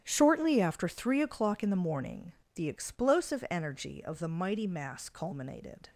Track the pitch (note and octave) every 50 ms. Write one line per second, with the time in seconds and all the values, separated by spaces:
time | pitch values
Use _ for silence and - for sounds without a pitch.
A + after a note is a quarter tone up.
0 | _ - - - D4 D4 E4 D#4 D#4 E4 D4 A#3 F#3 E3 - - - E3+ - -
1 | - A#3 C4 C#4 D4+ - - - A3 G#3 G#3 - - G3+ G3+ F#3 F3+ D#3+ D3+ C#3
2 | - - - G1+ - F3 - _ _ _ _ - D#3+ D3 - - - - - -
3 | A#3+ C4+ C#4+ F4 - - D4+ B3+ - - F3 F3 D#3 D3+ C3+ - - C3 C#3 D3
4 | - - D#3+ D3 E3+ E3 E3 E3+ F#3 F#3+ G#3+ G#3+ A3 G3 F3 D#3 C#3+ C3+ B2 -
5 | - - _ - D#3+ F3 C#3+ C#3 C3 B2+ A#2+ A#2 - - - - - - _